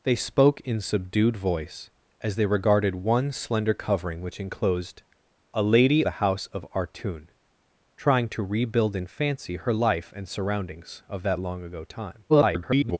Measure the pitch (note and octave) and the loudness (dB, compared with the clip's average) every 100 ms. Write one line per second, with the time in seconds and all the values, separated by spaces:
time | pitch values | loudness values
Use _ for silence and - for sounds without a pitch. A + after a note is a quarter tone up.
0 | - A#2+ - - C#3 C#3+ - A2 - G2+ | 0 0 0 6 6 4 -4 -4 0 -2
1 | F#2 G#2+ A2+ G#2+ F#2+ E2 D#2 - - _ | 0 2 2 2 0 0 -4 -14 -20 _
2 | _ _ A2 G2+ G2+ G2+ G#2+ G#2 G2+ F#2 | _ _ -6 -2 0 2 4 4 2 -2
3 | G2 A#2+ C#3 - - A2 A2 G#2+ - F#2+ | 0 0 0 -6 -4 0 0 -2 0 0
4 | F2 E2 F2+ - G2 - G#2 F2+ F2 - | -2 -6 -8 -8 -10 -2 0 0 -4 -16
5 | _ _ _ _ _ A2 G#2 A#2 C3 D3+ | _ _ _ _ _ -2 4 4 6 4
6 | G#2+ - G2 F#2+ - G2 F2+ G2 F2+ - | 0 0 0 0 -6 -10 -6 -4 -4 -6
7 | G#2+ D#2+ D2+ _ _ _ _ _ _ - | -8 -8 -14 _ _ _ _ _ _ -2
8 | C#3+ B2+ A#2+ - F#2+ G#2+ A#2+ A#2 A2 G2 | 2 2 0 -4 -2 -2 0 2 2 0
9 | F2+ - D3 C#3 - - - A2 A#2 E2+ | -6 -4 -4 -4 -6 -6 -2 0 2 0
10 | - G2+ F#2+ - G2 G#2 F2+ D#2+ F2 - | -4 -12 -10 -4 -2 -2 -4 -10 -16 -20
11 | _ F#2+ F#2+ F2+ F#2 F2+ F2 F2 D#2 - | _ -4 -2 -2 -4 -6 -8 -10 -12 -10
12 | G2 - _ D3+ A2 F2 F2 C#3 A2+ | -12 -12 _ 4 4 0 0 0 0